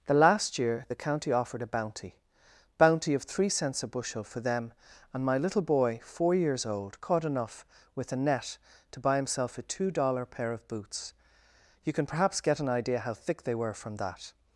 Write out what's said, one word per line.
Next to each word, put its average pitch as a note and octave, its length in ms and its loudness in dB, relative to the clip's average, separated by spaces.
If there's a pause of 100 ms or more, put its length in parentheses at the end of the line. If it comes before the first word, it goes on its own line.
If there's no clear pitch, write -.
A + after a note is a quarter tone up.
The C#3+ 80 4
last E3+ 420 6
year A#2 300 0
the A#2+ 80 -6
county D3+ 380 -2
offered A#2+ 280 -2
a A#2 60 -6
bounty A2 480 -6 (600)
bounty D#3+ 380 6
of C3 100 0
three G3 240 0
cents C#3+ 340 -2
a B2+ 40 -6
bushel A2+ 360 -6
for - 160 -8
them A#2 340 -2 (400)
and C3 120 -2
my C3 120 2
little F#3+ 240 0
boy, B2+ 440 2
four E3+ 280 0
years D#3 320 2
old, G2+ 360 -6
caught E3 240 0
enough C3 400 -4 (320)
with C3 160 -6
a B2+ 40 -4
net C3+ 420 -2 (340)
to C3+ 80 -14
buy C3+ 180 2
himself C3 400 -2
a B2 60 -10
two - 280 -4
dollar C3 360 0
pair A#2 260 -6
of - 160 -10
boots. - 460 -10 (680)
You D3+ 120 -4
can D3+ 100 0
perhaps F3+ 380 0
get D3+ 180 0
an C#3 80 -2
idea B2 300 0
how A2 160 -4
thick - 300 -6
they A#2+ 100 -2
were A2+ 180 -2
from G#2+ 240 -10
that. G2 380 -8 (200)